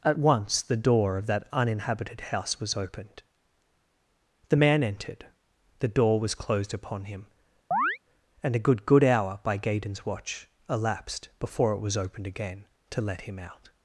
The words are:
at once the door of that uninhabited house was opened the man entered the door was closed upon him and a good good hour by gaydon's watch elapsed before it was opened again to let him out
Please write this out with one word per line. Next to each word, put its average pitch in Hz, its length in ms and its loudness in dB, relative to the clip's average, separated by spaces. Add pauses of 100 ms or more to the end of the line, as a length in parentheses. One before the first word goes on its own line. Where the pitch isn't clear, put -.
at 156 160 2
once 139 440 2
the 120 160 0
door 110 400 4
of 101 80 -4
that 104 260 -2
uninhabited 110 720 -2
house - 360 -6
was 107 180 -6
opened 101 460 -8 (1300)
the 156 80 4
man 147 300 6
entered - 420 -6 (540)
the 127 80 0
door 110 320 4
was 107 160 -2
closed 101 380 -2
upon 101 320 -8
him 101 200 -12 (1160)
and 123 140 -2
a 110 80 -4
good 127 200 4
good 139 200 8
hour 104 400 2
by 104 120 -2
gaydon's 104 480 -4
watch - 440 -8 (200)
elapsed 110 600 -4 (100)
before 113 340 0
it 101 60 -4
was 101 160 -2
opened 95 300 -4
again 98 400 -8 (240)
to - 120 -2
let 104 200 -4
him 98 160 -10
out - 340 -16 (140)